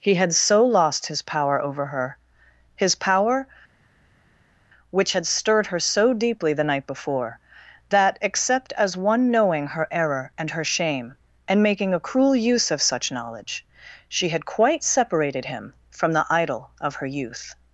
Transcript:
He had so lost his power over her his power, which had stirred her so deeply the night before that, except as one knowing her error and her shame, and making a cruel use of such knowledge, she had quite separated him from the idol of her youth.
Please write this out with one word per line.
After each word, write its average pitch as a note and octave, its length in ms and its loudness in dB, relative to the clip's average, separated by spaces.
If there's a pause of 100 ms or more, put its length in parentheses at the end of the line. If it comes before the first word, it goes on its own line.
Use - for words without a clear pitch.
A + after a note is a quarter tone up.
He G3+ 120 4
had F3 180 2
so G#3+ 320 4
lost F3+ 400 2
his D3+ 160 -6
power C#3+ 400 0
over C#3+ 240 -4
her C3 320 -6 (580)
his F#3 200 0
power, A3+ 520 0 (1400)
which F#3 220 0
had F3 160 -2
stirred A3 400 2
her F3 120 -4
so A3+ 360 2
deeply A3 400 0
the D3 100 0
night C#3 220 -2
before B2+ 520 -6 (520)
that, G3 320 4
except B3+ 500 -2
as F#3 240 0
one A3+ 340 2
knowing F3+ 360 2
her D#3+ 240 -4
error C#3+ 480 -2
and D#3+ 100 -6
her D#3 160 -6
shame, C3+ 500 -4 (320)
and G3+ 160 4
making G3+ 300 2
a E3+ 80 0
cruel C4+ 340 2
use A#3+ 360 2
of D3+ 100 -2
such - 320 -2
knowledge, A#2 540 -10 (420)
she F3 220 -2
had E3 160 -4
quite C#4 360 2
separated D3 640 0
him A#2+ 300 -12 (160)
from E3 220 -2
the D#3 180 2
idol D#3 400 -2 (100)
of C#3+ 140 -4
her C#3 120 -8
youth. C3 480 -8 (180)